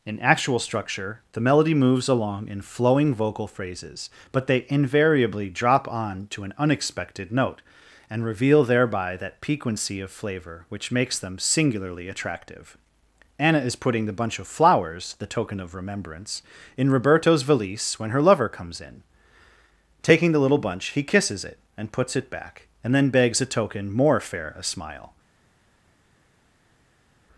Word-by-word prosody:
In 110 0 -9
actual 150 -5 +3
structure 110 -2 -6
the 110 - -6
melody 150 +6 +5
moves 130 -1 +3
along 110 -4 -1
in 100 -1 -10
flowing 125 +8 +2
vocal 110 -2 -4
phrases, 90 -3 -11 0.2
but 135 0 -2
they 130 -3 +2
invariably 140 -7 +2
drop 120 +9 +2
on 105 -4 -7
to 105 - -8
an 100 0 -11
unexpected 145 -1 -3
note - - -1 0.5
and 115 +1 -5
reveal 135 +7 +4
thereby 115 -7 +1
that 95 0 -11
piquancy 115 -9 -4
of 95 0 -11
flavour 90 -5 -11
which 105 +2 -9
makes 125 +1 0
them 95 -1 -11
singularly 95 - 0
attractive. 95 - -10 0.6
Anna 155 +1 +4
is 125 -4 -3
putting 115 -4 -1
the 105 - -5
bunch 115 0 -4
of - - -13
flowers, 85 +3 +2
the 105 - -8
token 105 -1 -6
of 90 -2 -13
remembrance, 95 -1 -9 0.4
in 135 +1 +2
Roberto's 155 +3 +5
valise 110 -8 0
when 110 0 -6
her 140 +3 +1
lover 195 +5 +6
comes 85 -3 -13
in. - - -19 1.0
Taking 165 +1 +6
the 150 - +3
little 140 +1 +4
bunch 95 -9 -5
he 145 - -2
kisses 140 - +2
it - - -16 0.2
and 105 +1 -10
puts 125 +1 -3
it 130 - -3
back, - - -13 0.2
and 120 - -1
then 140 0 +4
begs 125 -3 +4
a 130 - 0
token 105 -4 -5
more 135 +8 +4
fair - - -9
a - - -16
smile. - - -7
115 Hz, 155 wpm, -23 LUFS, 100-135 Hz, 1.0 s, lover